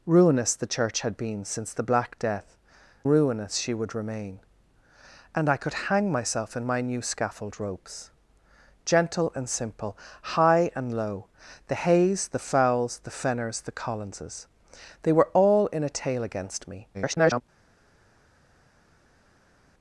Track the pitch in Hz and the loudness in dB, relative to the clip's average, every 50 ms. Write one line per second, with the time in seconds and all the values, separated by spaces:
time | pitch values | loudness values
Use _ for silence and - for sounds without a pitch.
0 | _ 175 165 175 180 170 139 123 117 - - - 127 - - - 117 110 - - | _ 6 6 8 8 8 6 4 2 0 -2 -4 -4 -6 -2 -2 -2 -2 -2 -4
1 | - 120 98 - 120 113 107 101 98 - - 117 110 - - - 117 110 123 120 | -4 -4 -6 -6 -8 -6 -6 -8 -8 -8 -8 -8 -8 -8 -6 -6 -2 2 2 2
2 | 120 - - _ - 113 104 98 - _ _ _ _ _ _ _ _ _ _ _ | 0 -2 -8 _ -4 -2 -2 -4 -8 _ _ _ _ _ _ _ _ _ _ _
3 | _ 139 147 156 151 135 117 110 104 101 - - - - 117 110 110 104 - 113 | _ 2 4 4 4 2 0 -4 -6 -6 -6 -6 -4 -4 -4 -4 -4 -6 -6 -8
4 | 107 110 110 107 104 98 92 95 _ _ _ _ _ _ _ _ _ _ _ _ | -6 -6 -8 -8 -10 -10 -14 -16 _ _ _ _ _ _ _ _ _ _ _ _
5 | - - - - - _ - 165 156 147 139 - - 151 - - - - 196 202 | -20 -20 -20 -20 -20 _ -2 0 2 2 0 0 -2 -6 -6 -6 -2 0 0 2
6 | 208 202 151 123 113 - - 120 110 - - 123 117 123 123 123 123 123 123 123 | 2 2 0 0 -2 -2 -4 -4 -6 -4 -6 -6 -2 -2 -2 -2 -2 -2 -4 -4
7 | 117 - - - 113 101 - - 107 104 - - 107 101 92 - _ - - - | -6 -6 -4 -4 -4 -4 -4 -8 -12 -12 -8 -6 -6 -6 -6 -10 _ -18 -16 -16
8 | - - _ _ _ _ _ _ _ _ _ _ _ _ _ _ _ - 175 170 | -18 -20 _ _ _ _ _ _ _ _ _ _ _ _ _ _ _ 2 2 2
9 | 170 165 - 180 165 - - 135 127 123 - - 123 110 - - 110 104 - - | 2 2 0 -2 -2 -2 -2 -6 -6 -6 -6 -6 -6 -8 -8 -8 -8 -8 -8 -10
10 | - - - - - - - 165 160 165 165 170 175 - - 135 127 123 117 113 | -20 -20 -20 -16 -12 -4 2 4 6 6 6 6 4 2 -2 -6 -6 -4 -4 -4
11 | 110 107 101 95 - _ _ _ - - - - _ - 131 - - 175 175 175 | -4 -4 -6 -8 -12 _ _ _ -20 -20 -20 -20 _ -6 -6 -2 2 4 6 6
12 | 180 185 196 185 - - - 127 - - - 135 131 127 123 123 120 120 - - | 6 4 2 -2 -4 -6 -6 -8 -4 0 2 4 4 4 4 2 0 -2 -4 -12
13 | _ 123 - - - 135 123 120 117 113 113 - - - - - - 123 113 107 | _ -14 -12 -4 -2 -2 -2 -2 -4 -6 -6 -8 -10 -10 -12 -8 -6 -6 -6 -6
14 | 104 98 95 - 78 85 - - - _ _ _ _ _ - - - - - _ | -8 -10 -12 -12 -14 -14 -14 -16 -18 _ _ _ _ _ -20 -20 -20 -20 -20 _
15 | - 165 156 160 - - - 185 190 202 208 208 208 - - 160 151 139 - - | 0 2 4 4 4 4 4 4 6 6 6 4 2 0 -2 -4 -4 -4 -6 -6
16 | - 139 131 123 117 101 - 101 92 95 - - - - 92 95 104 _ _ 98 | -4 -4 -4 -4 -4 -6 -6 -8 -8 -6 -10 -12 -12 -12 -14 -16 -16 _ _ -6
17 | 98 135 - 165 160 165 - 247 _ _ _ _ _ _ _ _ _ _ _ _ | -6 -4 0 2 2 2 2 0 _ _ _ _ _ _ _ _ _ _ _ _
18 | _ _ _ _ _ _ _ _ _ _ _ _ _ _ _ _ _ _ _ _ | _ _ _ _ _ _ _ _ _ _ _ _ _ _ _ _ _ _ _ _
19 | _ _ _ _ _ _ _ _ _ _ _ _ _ _ _ _ | _ _ _ _ _ _ _ _ _ _ _ _ _ _ _ _